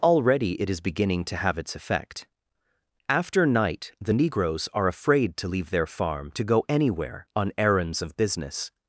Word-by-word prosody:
Already 130 - +4
it 100 - -1
is 95 -4 -3
beginning 90 0 -1
to - - -5
have - - 0
its - - -6
effect. - - -5 0.8
After 175 +1 +3
night 110 -8 +1
the 110 - 0
Negroes 105 - +1
are 100 -3 +2
afraid 115 - +2
to 95 - -4
leave 90 -3 -4
their - - +1
farm 75 -3 -5
to 120 - -2
go 115 +1 +3
anywhere 145 - 0
on 100 -1 0
errands 95 -6 +2
of 80 - -9
business. 100 -10 -2
105 Hz, 170 wpm, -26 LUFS, 90-125 Hz, 0.8 s, Already